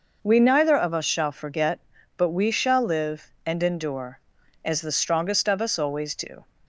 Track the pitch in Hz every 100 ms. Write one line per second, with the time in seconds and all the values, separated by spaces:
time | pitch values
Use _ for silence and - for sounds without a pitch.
0 | _ _ 202 233 240 269 320 294 170 165
1 | 151 - 151 - 147 143 151 175 _ -
2 | _ - 175 175 214 220 254 254 226 160
3 | 151 156 - _ - 170 175 175 156 135
4 | 127 131 _ _ _ _ - 151 156 -
5 | - 165 175 202 - 196 226 - 147 147
6 | 151 - - - - _